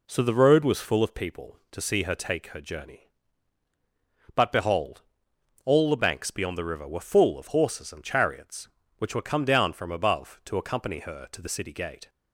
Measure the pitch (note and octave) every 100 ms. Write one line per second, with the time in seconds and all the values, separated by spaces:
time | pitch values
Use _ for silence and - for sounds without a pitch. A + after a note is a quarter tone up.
0 | _ - A#2+ A#2 C3 D3+ D3 G2+ - A2
1 | A2 - F2 - - - _ - - G#2
2 | F2+ F2 - E2+ - - C#2+ E2 D#2 -
3 | _ _ _ _ _ _ _ _ _ _
4 | _ _ - - A#2+ A#2 G#2 F#2 C2+ -
5 | _ _ _ _ _ _ - D3+ D#3 C#3+
6 | G2 C#2+ - - F#2 F2 E2 D#2+ C#2+ E2
7 | - G3+ C#3 C#2 - D#3 D3 - - D#2
8 | - C3+ G2 C2+ - - - _ _ _
9 | A2 A#2 - D3+ C3+ C3+ F#2 - F2 E2+
10 | G#2 D#2+ - - - F#2+ - B2+ - D#2
11 | F2 D2 C2+ - F2 - E2+ D2 E2 -
12 | - _ _